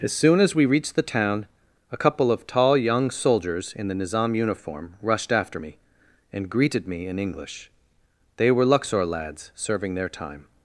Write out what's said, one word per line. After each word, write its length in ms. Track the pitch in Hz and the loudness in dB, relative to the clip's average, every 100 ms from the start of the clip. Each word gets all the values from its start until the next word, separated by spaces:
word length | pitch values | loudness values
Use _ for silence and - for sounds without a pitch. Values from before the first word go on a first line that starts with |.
As 80 | - | -4
soon 280 | - 156 175 | 4 6 6
as 160 | 196 | 4
we 100 | 160 | 4
reached 300 | 135 147 - | 4 2 0
the 80 | - | -2
town, 420 | - 120 104 107 107 _ _ _ _ | 0 0 2 0 -6 _ _ _ _
a 60 | |
couple 360 | 120 151 - 127 | 2 2 4 2
of 160 | 110 - | 2 0
tall 300 | 127 131 143 | 2 4 4
young 340 | 113 117 131 | 2 0 0
soldiers 640 | - 139 113 87 85 - - | 0 2 2 0 -6 -6 -8
in 120 | 101 | -4
the 60 | |
Nizam 380 | 95 92 110 117 | -4 -2 -2 0
uniform 640 | 113 113 95 - 76 85 87 | 0 -2 -4 -8 -12 -14 -8
rushed 280 | 107 110 - | -2 -2 0
after 300 | 113 92 80 | -2 -2 -10
me, 200 | 78 - _ _ _ _ _ | -12 -16 _ _ _ _ _
and 180 | 101 92 | -8 -4
greeted 380 | 113 147 117 90 | 0 0 -2 -6
me 200 | 87 92 | -8 -6
in 100 | 92 | -6
English; 540 | 98 73 71 - - _ _ _ _ _ _ - | -6 -8 -12 -16 -18 _ _ _ _ _ _ 0
they 160 | 117 | 2
were 120 | 123 | 4
Luxor 440 | 127 139 - 104 87 | 4 2 2 -2 -2
lads 420 | 82 78 73 - | -4 -8 -12 -18
serving 400 | - - 104 95 | -10 -4 -2 -2
their 160 | 92 92 | -4 -6
time. 380 | - 78 73 - _ | -8 -12 -12 -20 _